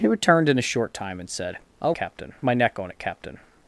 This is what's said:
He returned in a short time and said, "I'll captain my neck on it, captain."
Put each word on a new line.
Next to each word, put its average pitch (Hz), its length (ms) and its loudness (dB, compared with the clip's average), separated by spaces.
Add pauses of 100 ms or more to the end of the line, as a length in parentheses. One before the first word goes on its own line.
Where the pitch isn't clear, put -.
He 214 60 2
returned 170 420 4
in 135 80 4
a 123 60 2
short - 320 -2
time 95 240 -8
and 90 100 -14
said, 90 300 -8 (200)
"I'll 160 140 0
captain - 500 -8
my 123 120 2
neck 120 260 2
on 92 100 -8
it, - 100 -18
captain." - 420 -10 (280)